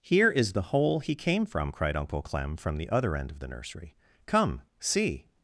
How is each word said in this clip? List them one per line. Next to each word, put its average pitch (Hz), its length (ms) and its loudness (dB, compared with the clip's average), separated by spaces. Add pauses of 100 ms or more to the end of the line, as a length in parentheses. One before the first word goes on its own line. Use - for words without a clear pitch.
"Here 208 280 6
is 113 220 2
the 98 200 0
hole 151 260 4
he 147 140 -4
came 190 320 2
from!" 73 280 -2
cried 76 220 0
Uncle 73 280 -2
Clem 73 340 -4
from 78 220 -4
the 80 100 -6
other 117 260 0
end 69 160 -4
of 71 100 -14
the 67 80 -8
nursery. - 460 -14 (300)
"Come, 202 380 0 (180)
see!" - 460 -2 (180)